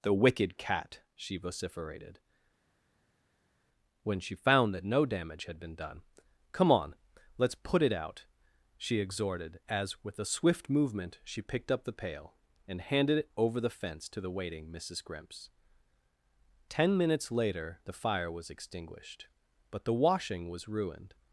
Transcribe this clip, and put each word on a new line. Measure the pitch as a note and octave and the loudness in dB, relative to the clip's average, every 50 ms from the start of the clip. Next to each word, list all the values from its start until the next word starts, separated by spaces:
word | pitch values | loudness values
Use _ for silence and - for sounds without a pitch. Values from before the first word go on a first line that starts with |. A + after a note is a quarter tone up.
| - | 4
"The | G2+ G2+ | 2 4
wicked | G2 A2 B2+ - - G#2 F2+ - | 8 8 6 6 6 0 0 0
cat!" | - - - G2 E2 - - - - _ _ _ | -8 -2 -2 -2 -2 -2 -8 -18 -20 _ _ _
she | - - - G2 | -16 -8 -6 -6
vociferated, | F2 - F2+ - - - F2+ - F2 E2 D#2 D#2 D#2 - - F2+ - _ _ _ _ _ _ _ _ _ _ _ _ _ _ _ _ _ _ _ _ _ _ _ _ _ _ _ _ _ _ _ _ _ _ _ _ _ | -6 -6 -6 -6 -6 -8 -6 -6 -8 -8 -8 -10 -12 -14 -16 -18 -20 _ _ _ _ _ _ _ _ _ _ _ _ _ _ _ _ _ _ _ _ _ _ _ _ _ _ _ _ _ _ _ _ _ _ _ _ _
when | G#2 G2+ F#2 | -2 -2 -2
she | - - G2 | -2 -6 -8
found | - - C3 C3+ C3+ A#2+ G#2+ | 2 4 6 8 8 6 4
that | F#2+ F2+ F#2 | 2 -2 -2
no | G2+ A#2 C#3 D3+ | 2 4 4 4
damage | B2+ A2 F#2 E2 D#2+ D#2 D#2 - | 2 0 -4 -4 -8 -10 -10 -10
had | - E2 D#2+ | -10 -10 -10
been | E2+ E2 D#2+ | -10 -12 -10
done. | E2 D#2+ D2+ D#2 E2+ - _ _ - _ _ _ _ _ _ | -10 -10 -10 -10 -14 -18 _ _ -20 _ _ _ _ _ _
"Come | - - F#3 E3+ | 2 4 8 8
on, | C3+ G2 D2 D2+ - _ _ _ _ - - - - - | 8 6 4 -4 -12 _ _ _ _ -20 -20 -18 0 2
let's | B2+ B2 - | 2 2 2
put | _ _ - - F3+ | _ _ 0 2 4
it | D#3 B2+ | 4 4
out," | G#2 E2 D#2 D#2+ - - - _ _ _ _ _ _ _ _ _ _ | 2 0 -4 -8 -10 -16 -20 _ _ _ _ _ _ _ _ _ _
she | _ - - A#2+ G#2+ | _ -4 0 0 0
exhorted | G2+ F#2 F#2+ - G#2+ G2 F#2 F2 E2+ E2 F2 E2+ _ - | 0 -2 -2 -2 -2 -2 -2 -4 -8 -10 -12 -16 _ -4
as, | A2 G2 G2+ F#2+ - - - | -2 -2 -2 -4 -6 -10 -10
with | G#2 - - | -10 -8 -6
a | G#2 | -4
swift | - - - - F3 E3+ - - - | -4 -4 4 4 4 4 4 -2 0
movement, | C3+ D3 D3 C3 G#2 G2 F2+ E2+ - - - | 2 2 2 2 0 -4 -6 -6 -10 -14 -14
she | - - A2+ | -10 -10 -8
picked | - - - B2 - - | -6 -4 -4 -4 0 0
up | C3 B2 _ | -2 -2 _
the | - | -8
pail | G#2 - - F#2 D2+ C#2+ D2+ F2 _ _ _ _ _ _ _ - | -8 -6 -8 -8 -8 -8 -12 -16 _ _ _ _ _ _ _ -8
and | F#2 F2+ | -8 -8
handed | F#2 - C#3 C#3 C#3+ C#3+ D3+ | -2 0 2 4 4 4 4
it | D#3 D3 _ _ | 2 0 _ _
over | - A2+ A#2 A2+ B2 | 2 2 2 2 0
the | A2+ A#2 | -2 -2
fence | - - - F2 D#2 D2+ - - | -2 -2 -6 -6 -6 -8 -12 -10
to | - G#2+ | -8 -6
the | F#2+ F#2 | -6 -4
waiting | F2+ F#2+ F#2 E2+ D#2+ D#2+ D#2 D#2+ | -4 -4 -4 -4 -6 -8 -10 -10
Missus | E2 E2 - - F2 - | -12 -10 -10 -10 -10 -10
Grimps. | - - E2 D2+ D2 _ - - - - _ _ _ _ _ _ _ _ _ _ _ _ _ _ _ _ _ _ _ _ _ _ _ _ | -10 -10 -12 -12 -12 _ -18 -18 -18 -20 _ _ _ _ _ _ _ _ _ _ _ _ _ _ _ _ _ _ _ _ _ _ _ _
Ten | - - D#3 F#3 G3 F#3 | 0 2 4 4 4 4
minutes | F3 E3 D#3+ D3 - - | 4 4 2 0 0 -2
later, | A#2 A#2+ A#2 G#2 F2+ E2+ D#2+ E2 E2+ - _ | 0 2 2 2 0 -2 -6 -8 -10 -12 _
the | - | -14
fire | F2+ - - A2+ G#2 F#2 F2 E2+ | -12 -4 -2 0 0 0 -2 -4
was | E2 E2+ E2 - | -6 -8 -10 -12
extinguished; | - - - - - F2 E2+ E2 E2 E2 - - - - - _ _ _ _ _ _ _ _ _ | -14 -14 -14 -12 -10 -10 -10 -10 -14 -16 -16 -18 -16 -18 -20 _ _ _ _ _ _ _ _ _
but | - G#2 _ | -12 -6 _
the | A#2 A#2 | 0 2
washing | A#2 C#3 E3+ F#3+ F3+ - - G2+ F2 F2 F2 | 4 6 4 4 4 0 -4 -6 -6 -4 -6
was | F2 F2 - | -8 -8 -8
ruined. | G#2+ G#2+ G#2+ G2+ F2 D2+ D#2 F#2 F#2 - _ _ _ | -6 -2 -2 -2 -2 -4 -10 -16 -20 -20 _ _ _